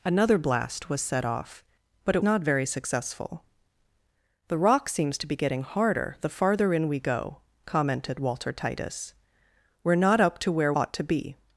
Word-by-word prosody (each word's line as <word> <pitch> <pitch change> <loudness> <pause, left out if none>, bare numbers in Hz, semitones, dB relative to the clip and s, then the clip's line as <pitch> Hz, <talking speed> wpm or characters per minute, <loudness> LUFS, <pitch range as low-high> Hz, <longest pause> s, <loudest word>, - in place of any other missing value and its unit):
Another 205 +4 +4
blast 130 -6 -2
was 140 -1 -2
set 130 -2 -1
off, 115 -1 -5 0.4
but 190 - +2
it 180 - +2
not 215 0 +4
very 140 -4 +2
successful. 130 -2 -5 1.0
"The 170 - -1
rock 230 - +4
seems 145 -5 -1
to - - -5
be 150 - -3
getting 135 -3 -1
harder 205 +9 -1
the 155 - -2
farther 195 +3 +2
in 160 -1 +1
we 145 -1 -1
go," - - -4 0.3
commented 140 -3 -1
Walter 130 -2 -3
Titus. - - -6 0.7
"We're 175 +1 +4
not 195 +5 +5
up 175 -3 +4
to 185 - 0
where 150 -3 +2
ought 145 0 0
to - - -3
be." 145 -3 -3
155 Hz, 170 wpm, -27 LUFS, 140-190 Hz, 1.0 s, not